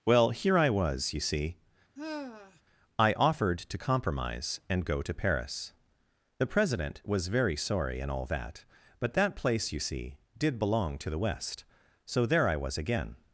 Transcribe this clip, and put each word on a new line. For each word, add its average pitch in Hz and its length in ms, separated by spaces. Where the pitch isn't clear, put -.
Well, 117 260
here 190 260
I 156 120
was, 80 440
you 78 60
see. 78 380
I 107 160
offered 123 460
to - 180
compromise 65 920
and 90 160
go 71 180
to - 100
Paris. - 600
The - 80
President 120 580
was 92 220
very 104 280
sorry 67 440
and 69 100
all 65 180
that, 60 360
but 127 140
that 196 220
place, 113 380
you 71 60
see, 64 380
did 147 200
belong 101 420
to - 100
the 78 80
West, - 480
so 123 200
there 139 220
I 80 80
was 69 220
again. 65 380